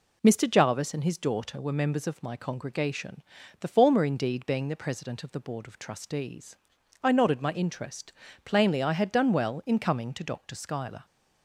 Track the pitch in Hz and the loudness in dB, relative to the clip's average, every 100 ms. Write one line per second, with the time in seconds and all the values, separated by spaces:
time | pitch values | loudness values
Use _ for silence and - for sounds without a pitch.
0 | _ _ 220 - 262 214 135 123 151 151 | _ _ 4 6 4 4 4 2 -2 -2
1 | 156 175 147 110 - 143 139 143 147 147 | -2 -2 -2 -2 -6 -8 -4 -2 0 -2
2 | 165 147 123 120 - 127 135 151 147 135 | -4 -8 -10 -8 -8 -8 -6 -4 -4 -4
3 | - - _ - - _ 175 - 269 247 | -10 -16 _ -20 -20 _ 0 6 6 6
4 | 147 139 127 123 - 135 135 156 - 131 | 2 0 -2 -2 -2 -4 -4 -4 -6 -6
5 | - 120 131 139 127 113 113 - - 107 | -8 -10 -8 -10 -8 -10 -12 -16 -14 -12
6 | - 147 127 - - - _ _ _ _ | -8 -8 -8 -12 -18 -20 _ _ _ _
7 | 262 254 220 127 147 170 180 - 143 - | 2 4 4 4 0 -2 -4 -4 -12 -12
8 | - _ - - - 202 208 143 135 160 | -18 _ -20 -20 0 4 4 4 2 0
9 | 202 247 262 165 113 139 - 226 - 131 | 2 2 4 2 0 -4 -2 0 0 -2
10 | 117 - 160 123 - - - 143 120 110 | -4 -8 -8 -8 -10 -16 -8 -6 -6 -10
11 | - _ _ _ | -18 _ _ _